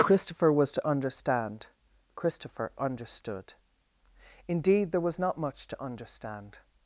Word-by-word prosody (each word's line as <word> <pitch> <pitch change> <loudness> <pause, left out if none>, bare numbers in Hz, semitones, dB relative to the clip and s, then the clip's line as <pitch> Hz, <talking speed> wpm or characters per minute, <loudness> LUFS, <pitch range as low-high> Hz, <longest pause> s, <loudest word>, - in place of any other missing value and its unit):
Christopher 170 -4 +6
was 145 -2 +5
to - - -2
understand 130 -6 -1 0.5
Christopher - - -2
understood. 120 -7 -5 0.9
Indeed 185 +3 +3
there 175 -1 +1
was 170 +1 -3
not 185 -2 0
much 145 -4 -5
to - - -10
understand. 110 -5 -9
140 Hz, 115 wpm, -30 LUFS, 120-170 Hz, 0.9 s, Christopher